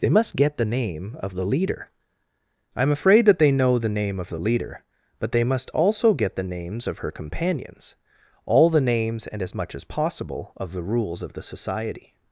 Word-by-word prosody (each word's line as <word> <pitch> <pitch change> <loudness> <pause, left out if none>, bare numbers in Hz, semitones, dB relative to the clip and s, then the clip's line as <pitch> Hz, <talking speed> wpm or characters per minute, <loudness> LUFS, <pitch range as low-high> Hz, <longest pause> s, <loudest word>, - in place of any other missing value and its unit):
They - - +2
must 220 +2 +4
get 145 +1 +2
the 115 - +1
name 105 -4 -4
of 95 0 -6
the 90 0 -3
leader. 160 - -1 0.8
I 125 - -2
am 140 +2 +3
afraid 195 +10 +6
that 200 -4 +7
they 150 -3 +6
know 130 -2 +3
the 115 -2 -1
name 105 -2 -2
of 90 -1 -7
the 80 - -6
leader, 115 +8 -2 0.3
but 110 - -4
they 120 - +3
must 130 +2 -1
also 210 +6 +3
get 95 - -2
the 95 - -2
names 90 +5 -6
of - - -5
her - - -5
companions 155 - -5 0.5
all 165 - +6
the 160 -2 +4
names 115 -3 0
and 105 -2 -7
as 90 - -5
much - - -6
as - - -10
possible - - -4
of 95 -3 -7
the 90 -2 -5
rules 100 -2 -2
of - - -8
the - - -9
society. - - -5
120 Hz, 210 wpm, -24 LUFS, 95-150 Hz, 0.8 s, that